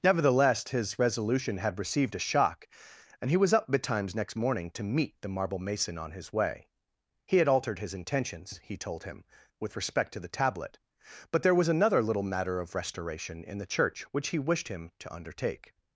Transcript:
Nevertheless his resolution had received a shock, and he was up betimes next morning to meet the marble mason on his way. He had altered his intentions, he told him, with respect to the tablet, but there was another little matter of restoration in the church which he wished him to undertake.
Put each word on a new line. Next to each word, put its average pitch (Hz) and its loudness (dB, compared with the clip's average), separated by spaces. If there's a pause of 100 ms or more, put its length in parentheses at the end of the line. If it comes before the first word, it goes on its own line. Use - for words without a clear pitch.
Nevertheless 139 6
his 117 -2
resolution 117 2
had 98 -2
received 104 0
a 95 -4
shock, 113 0 (540)
and 123 -2
he 165 4
was 190 4
up 220 2
betimes 110 0
next 107 -4
morning 110 -2
to - -10
meet 117 -2
the 101 -6
marble 95 -4
mason 98 -4
on 80 -8
his 90 -12
way. 101 -2 (560)
He 190 4
had 165 6
altered 131 2
his 92 -6
intentions, 95 -4
he 98 -8
told 85 -8
him, 80 -12 (340)
with 107 -6
respect - -2
to 107 -8
the 87 -10
tablet, 101 -2 (500)
but - 0
there 180 6
was 175 4
another 170 4
little 104 2
matter 92 -2
of 87 -6
restoration 85 -6
in 98 -8
the 98 -8
church - 0 (100)
which 143 -4
he 170 -2
wished 156 -2
him 85 -8
to - -14
undertake. 87 -6 (240)